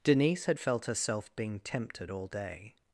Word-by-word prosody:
Denise 150 Hz, +5 st, +6 dB
had 165 Hz, -4 st, +3 dB
felt 120 Hz, -4 st, +1 dB
herself 105 Hz, -2 st, 0 dB
being 110 Hz, -3 st, -4 dB
tempted 110 Hz, -6 st, -5 dB
all 95 Hz, 0 st, -6 dB
day. 100 Hz, +1 st, -7 dB
110 Hz, 165 wpm, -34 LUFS, 100-135 Hz, -, Denise